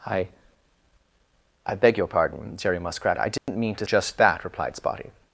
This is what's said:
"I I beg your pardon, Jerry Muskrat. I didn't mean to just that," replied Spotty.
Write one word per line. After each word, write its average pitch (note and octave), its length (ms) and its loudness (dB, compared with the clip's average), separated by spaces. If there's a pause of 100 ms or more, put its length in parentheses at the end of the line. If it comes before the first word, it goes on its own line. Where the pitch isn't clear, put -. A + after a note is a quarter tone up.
"I F#2+ 240 -2 (1400)
I - 100 -2
beg G#2+ 220 6
your F#2 100 2
pardon, E2 500 -2
Jerry F2+ 220 0
Muskrat. F2 400 -2
I - 100 0
didn't - 280 -6
mean A2 180 -2
to G#2 100 -6
just G#2 360 0
that," F#2 260 4
replied D2 320 -6
Spotty. - 380 -6 (200)